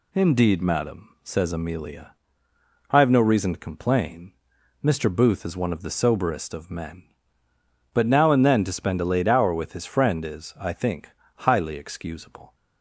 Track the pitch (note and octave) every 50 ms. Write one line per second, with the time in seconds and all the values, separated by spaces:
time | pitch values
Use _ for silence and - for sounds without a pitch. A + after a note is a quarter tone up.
0 | _ _ _ F#3+ G3 F3 C3+ A#2 A#2+ G#2+ G2 E2+ F2+ F2+ E2 D#2 D2+ D2 - F2+
1 | G2 - _ _ _ - - G2 F2+ E2 E2+ E2 E2 E2 E2 D#2+ D#2 D2 D2 D#2
2 | - - _ _ _ _ _ _ _ _ _ _ _ _ _ _ _ _ - C#3+
3 | C#3+ B2 B2+ B2 A2+ A2 A2 G#2 F#2+ F#2 E2+ - - E2 D#2 - - B2 C3 B2+
4 | F2+ D2 D#2 E2 F2 G2 _ _ _ _ _ _ _ _ _ _ - D3 D3 -
5 | - G#2+ F2+ G2 B2 A#2+ G2 - - F2 E2 F#2 F2+ F2+ E2+ D#2+ F#2+ F#2 - -
6 | - A#2+ A#2 G2 F#2 E2+ D#2 C#2 - - - D#2+ D#2+ - - E2+ D#2+ D2 D#2+ F2+
7 | _ _ _ _ _ _ _ _ _ _ _ _ _ _ _ _ _ _ _ A#2+
8 | A2+ A#2 C3 C#3+ D#3+ D#3+ D3 C3 C3 C#3 C3+ A2+ F#2+ F#2+ F#2 - - G2+ F#2 F2
9 | F2 F2 F2+ F2+ F2+ G#2+ A#2+ C3 A2+ F#2 E2+ E2 D#2+ - - F2 - - - C3+
10 | C3+ A#2 F2 E2 D#2+ D#2 D2+ D2+ D2+ - - - G2 F2+ F2 _ - A#2+ F2 C#2+
11 | - - _ _ _ _ _ _ - - B2 G#2 E2 D#2 D2+ C#2+ C#2+ - - -
12 | - D#2+ E2 D#2+ - - _ - - - _ _ _ _ _ _